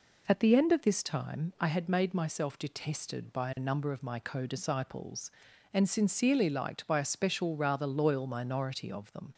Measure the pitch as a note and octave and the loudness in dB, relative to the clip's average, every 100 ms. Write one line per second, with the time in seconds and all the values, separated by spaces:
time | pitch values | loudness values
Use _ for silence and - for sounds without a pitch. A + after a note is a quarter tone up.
0 | _ _ - G3 A3 A#3+ D#4+ E4 G#3+ F#3+ | _ _ 2 4 8 8 8 4 4 0
1 | - C3+ C3 - E3 - D#3+ F3 E3+ F3+ | -2 -4 -4 -4 -6 -2 0 0 0 2
2 | F#3+ F3+ D#3 - D3 - D3 - - D3+ | 2 0 -2 -2 -4 -4 -8 -6 -6 -6
3 | - B2 A#2 C3 B2+ C3+ C3+ C#3+ C#3+ C#3 | -6 -10 -6 -4 -4 -4 -2 -2 -2 -4
4 | C3 A#2 - C3+ B2+ B2 - C3+ C3 - | -6 -8 -6 -6 -4 -4 -2 -2 -4 -10
5 | - - - - - - _ G3 G3 - | -10 -12 -12 -18 -20 -20 _ 0 2 2
6 | G#3 - B3 C#4 F3 C#3 - - - D3+ | 0 2 2 4 2 0 -4 -8 -2 0
7 | C#3+ - G3 - E3+ D3+ C#3+ C#3 C#3+ C#3 | 0 -2 -2 0 -2 0 0 0 -2 2
8 | D3+ C3+ C3 A#2+ B2 C3 C3 C3 A#2 G2 | 2 2 -2 -6 -4 -2 -4 -6 -8 -10
9 | G2+ - D#3 | -12 -14 -14